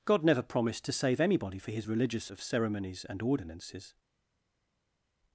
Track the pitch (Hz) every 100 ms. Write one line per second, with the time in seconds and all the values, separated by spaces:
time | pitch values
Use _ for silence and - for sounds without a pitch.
0 | - 208 160 131 120 131 113 - - 127
1 | 135 123 180 185 98 95 - 110 101 113
2 | 123 113 - - - 123 113 104 95 90
3 | - 98 113 139 82 82 - 92 - _
4 | _ _ _ _ _ _ _ _ _ _
5 | _ _ _